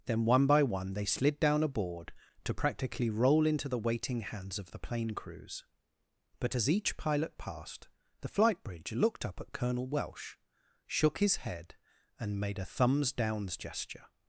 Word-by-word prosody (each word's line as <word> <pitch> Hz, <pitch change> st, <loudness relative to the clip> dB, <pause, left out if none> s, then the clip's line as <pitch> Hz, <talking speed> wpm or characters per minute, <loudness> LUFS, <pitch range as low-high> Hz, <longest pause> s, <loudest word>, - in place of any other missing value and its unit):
Then 115 Hz, -1 st, +1 dB
one 130 Hz, +4 st, +6 dB
by 145 Hz, +1 st, +7 dB
one 95 Hz, -6 st, -2 dB
they 105 Hz, +1 st, -3 dB
slid 145 Hz, +8 st, +2 dB
down 150 Hz, 0 st, +4 dB
aboard 90 Hz, -, -3 dB, 0.3 s
to -, -, -2 dB
practically 125 Hz, -2 st, -1 dB
roll 130 Hz, +8 st, +5 dB
into 150 Hz, -2 st, +1 dB
the 125 Hz, -2 st, -1 dB
waiting 115 Hz, +2 st, -1 dB
hands 95 Hz, -2 st, -6 dB
of 95 Hz, -3 st, -9 dB
the -, -, -11 dB
plane 115 Hz, -2 st, -3 dB
crews. -, -, -9 dB, 0.8 s
But 125 Hz, +1 st, -1 dB
as 125 Hz, +3 st, +3 dB
each 200 Hz, +6 st, +2 dB
pilot 155 Hz, +1 st, -1 dB
passed -, -, -10 dB, 0.3 s
the -, -, -5 dB
flight 215 Hz, -2 st, +3 dB
bridge 90 Hz, -7 st, -8 dB
looked -, -, +1 dB
up -, -, -6 dB
at -, -, -12 dB
Colonel 125 Hz, +1 st, -1 dB
Welsh, 145 Hz, +2 st, -4 dB, 0.5 s
shook 155 Hz, +3 st, +2 dB
his 205 Hz, -1 st, +5 dB
head, 85 Hz, -1 st, -8 dB, 0.4 s
and 105 Hz, -3 st, -4 dB
made 100 Hz, 0 st, -3 dB
a 95 Hz, -, -4 dB
thumbs 130 Hz, +4 st, +2 dB
downs 110 Hz, -6 st, -1 dB
gesture. -, -, -7 dB
120 Hz, 170 wpm, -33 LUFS, 105-145 Hz, 0.8 s, by